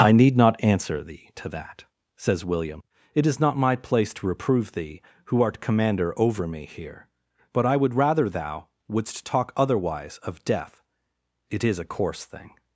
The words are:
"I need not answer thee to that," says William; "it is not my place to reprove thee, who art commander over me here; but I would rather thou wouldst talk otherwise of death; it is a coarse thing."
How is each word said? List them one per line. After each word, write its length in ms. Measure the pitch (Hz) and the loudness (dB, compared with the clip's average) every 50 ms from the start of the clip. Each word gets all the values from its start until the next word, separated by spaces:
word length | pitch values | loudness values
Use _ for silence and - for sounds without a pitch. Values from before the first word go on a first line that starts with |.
"I 100 | - 107 | 6 8
need 240 | 110 113 127 135 127 | 8 8 8 6 6
not 240 | 123 117 113 113 - - | 6 4 4 4 2 2
answer 400 | 107 101 92 - - 80 73 73 | 2 2 2 0 -4 -6 -6 -6
thee 260 | 80 76 - - - _ | -10 -16 -18 -20 -20 _
to 140 | - - 82 | -14 -12 -10
that," 360 | 76 80 78 - - - - _ _ _ _ _ _ | -10 -10 -12 -14 -18 -20 -20 _ _ _ _ _ _
says 260 | _ - 117 98 85 98 | _ -2 -2 -2 -2 -2
William; 380 | 90 87 82 82 76 76 85 - _ _ _ _ _ _ | -4 -2 -2 -2 -4 -8 -12 -16 _ _ _ _ _ _
"it 140 | 151 147 | 0 2
is 120 | 156 131 139 | 2 2 2
not 160 | 156 147 - | 0 0 2
my 200 | 135 135 131 127 | 2 2 2 2
place 400 | 123 - - 127 117 107 101 - | 0 -2 0 2 2 2 0 -4
to 100 | - - | -6 -4
reprove 460 | 95 87 - - - 131 123 107 - | -4 -4 -2 0 0 2 2 0 -2
thee, 280 | - 87 82 78 78 87 _ - _ _ _ | -6 -10 -8 -8 -12 -18 _ -20 _ _ _
who 180 | - 127 120 127 | -2 2 2 2
art 180 | 131 - - | 0 0 -4
commander 560 | - - 110 110 110 110 104 92 90 85 - - | -2 0 2 2 2 2 0 0 -2 -2 0 0
over 280 | 113 117 110 101 87 | 0 0 0 -2 -6
me 180 | 82 80 78 73 | -6 -6 -10 -12
here; 420 | - - - 82 71 - - - _ _ _ _ _ _ _ _ _ - | -14 -14 -14 -14 -14 -14 -18 -20 _ _ _ _ _ _ _ _ _ -2
but 140 | 123 120 | 0 2
I 100 | 123 139 | 2 2
would 160 | 143 135 127 117 | 2 0 0 2
rather 340 | 127 139 147 160 156 127 | 2 2 2 2 0 0
thou 380 | 101 85 87 76 76 76 78 - _ _ _ _ | -2 -2 -6 -6 -6 -10 -10 -12 _ _ _ _
wouldst 400 | - 107 110 110 - - - _ | -4 -4 -4 -4 -4 -12 -14 _
talk 260 | - - 131 120 - _ | -2 -2 -2 -2 -2 _
otherwise 600 | - 139 135 127 104 87 85 78 73 73 76 - - - | 0 0 2 2 0 0 -2 -6 -6 -10 -14 -16 -10 -10
of 200 | - 85 82 _ | -10 -10 -8 _
death; 380 | - 113 85 76 - _ _ _ _ _ _ _ _ _ _ _ _ _ _ _ _ | -2 -2 -2 -4 -10 _ _ _ _ _ _ _ _ _ _ _ _ _ _ _ _
it 120 | 104 101 - | -6 -2 -2
is 140 | 117 101 | -2 -2
a 80 | 87 82 | -2 -6
coarse 400 | _ - - 101 82 82 - - | _ -4 -4 -4 -4 -4 -8 -16
thing." 240 | _ - 82 - - _ _ _ _ _ | _ -18 -18 -18 -20 _ _ _ _ _